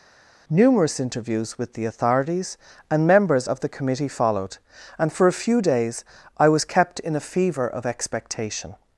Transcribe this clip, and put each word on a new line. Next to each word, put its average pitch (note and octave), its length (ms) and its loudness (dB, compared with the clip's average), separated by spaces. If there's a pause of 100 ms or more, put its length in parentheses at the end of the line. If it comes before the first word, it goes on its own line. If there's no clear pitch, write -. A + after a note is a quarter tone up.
(480)
Numerous G3 520 4
interviews A2+ 580 -4
with A#2+ 140 -6
the A2+ 140 -6
authorities C3+ 680 -2 (320)
and D#3 160 2
members E3+ 440 4
of B2+ 160 -4
the C#3+ 80 -4
Committee C3 400 -4
followed, G#2 480 -2 (400)
and D#3+ 160 0
for F#3 120 2
a F3+ 60 6
few A#3 300 0
days A#2+ 420 0 (340)
I D3+ 120 6
was D#3 160 2
kept - 340 0
in D#3+ 160 -4
a C#3+ 60 -4
fever F3+ 440 -2
of A#2+ 200 -6
expectation. A2 920 -8 (220)